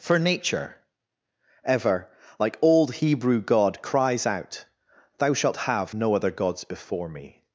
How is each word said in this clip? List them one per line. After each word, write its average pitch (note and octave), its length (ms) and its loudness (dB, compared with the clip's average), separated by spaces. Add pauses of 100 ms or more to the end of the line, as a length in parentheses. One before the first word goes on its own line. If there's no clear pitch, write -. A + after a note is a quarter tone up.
For E3+ 160 2
Nature, E3 600 -2 (840)
ever, G#2+ 460 0 (300)
like A2 220 0
Old D#3+ 340 4
Hebrew B2 460 2
God, G2+ 400 2
cries C3 440 0
out, - 400 -6 (520)
"Thou C#3+ 160 2
shalt - 340 -2
have G#2+ 300 -4
no A2 200 0
other G2 180 0
gods F2+ 340 -4
before F2 420 -8
me." C#2 360 -16 (120)